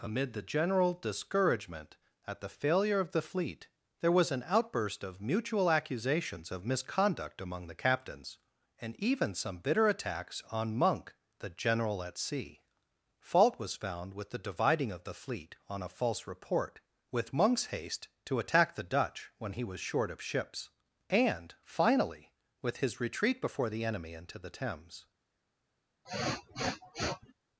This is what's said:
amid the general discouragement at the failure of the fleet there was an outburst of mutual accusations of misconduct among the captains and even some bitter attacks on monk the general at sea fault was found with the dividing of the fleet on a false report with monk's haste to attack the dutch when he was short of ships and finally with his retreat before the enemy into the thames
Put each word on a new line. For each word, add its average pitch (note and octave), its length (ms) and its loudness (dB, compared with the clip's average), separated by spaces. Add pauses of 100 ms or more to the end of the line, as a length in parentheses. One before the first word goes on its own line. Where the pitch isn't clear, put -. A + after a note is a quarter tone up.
amid A#2+ 300 -2
the A2 80 -4
general F3+ 520 2
discouragement A2+ 1000 0 (300)
at G#2 160 -6
the G2 80 -6
failure G3 500 2
of F3+ 120 -2
the D#3+ 100 2
fleet D#3+ 460 -4 (320)
there E3+ 120 4
was F3 200 6
an B2+ 160 0
outburst E3 560 2
of F#2+ 180 -8
mutual F#3+ 480 0
accusations C#3 800 0
of F#2 140 -6
misconduct C3 720 0
among F2+ 280 -6
the E2 80 -10
captains B2 640 -2 (400)
and A2+ 200 -10
even F#3+ 360 0
some F#2 240 -4
bitter E3 280 2
attacks F2+ 540 -2 (100)
on A2 240 0
monk C#3+ 380 2 (240)
the G2 140 -8
general A2+ 500 0
at F2+ 160 -8
sea G2+ 440 -6 (580)
fault G#3+ 400 6
was G#2 160 -4
found F#2 400 -6
with G2+ 160 -8
the G2 120 -6
dividing A#2 480 2
of F2 120 -8
the F#2 100 -8
fleet F#2+ 420 -10 (140)
on G2 140 -4
a F2+ 120 -8
false A#2 300 -2
report - 540 -2 (320)
with A#2 200 -2
monk's G#3 340 4
haste - 420 -6 (180)
to C3 140 0
attack E3 340 4
the F#2 160 -8
dutch C3 480 0
when G2+ 160 -4
he B2 100 -4
was F#2+ 160 -6
short A#2 300 0
of E2+ 100 -8
ships - 500 -6 (420)
and D3 500 2
finally E3 720 2 (300)
with A#2+ 140 0
his B2 240 -2
retreat G3+ 400 0
before B2 280 0
the A2+ 160 -2
enemy F2 300 -4
into E2 240 -12
the F2+ 120 -10
thames E2+ 560 -8 (2500)